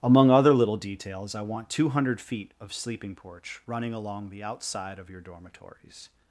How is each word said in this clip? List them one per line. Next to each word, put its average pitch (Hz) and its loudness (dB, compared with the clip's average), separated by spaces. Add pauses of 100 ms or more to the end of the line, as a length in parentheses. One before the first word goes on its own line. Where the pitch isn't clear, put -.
Among 127 8
other 139 8
little 110 4
details 98 -10
I 107 -8
want 110 -10
two 156 0
hundred 131 0
feet - -10
of 101 -16
sleeping 110 -10
porch - -18
running 117 -6
along 104 -10
the 101 -16
outside 104 -10
of 92 -20
your 92 -16
dormitories. - -20 (200)